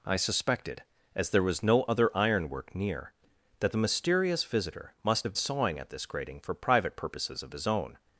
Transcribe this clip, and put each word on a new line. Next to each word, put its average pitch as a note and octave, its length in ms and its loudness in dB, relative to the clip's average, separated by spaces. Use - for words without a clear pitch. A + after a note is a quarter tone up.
I F#2+ 100 2
suspected, - 680 -2
as F#2 140 -2
there G2 140 6
was F2+ 180 0
no A#2 220 6
other A2+ 320 2
ironwork F#2+ 580 0
near, F#2 400 -4
that G#2 120 2
the A2 60 -2
mysterious F3 640 0
visitor - 500 -4
must G#2+ 240 2
have F#2+ 100 -6
sawing A#2+ 440 0
at - 100 -10
this C2+ 160 -8
grating C#2+ 340 -6
for - 140 -6
private G#2+ 420 2
purposes - 480 -8
of - 80 -14
his D2 160 -4
own. E2+ 300 -2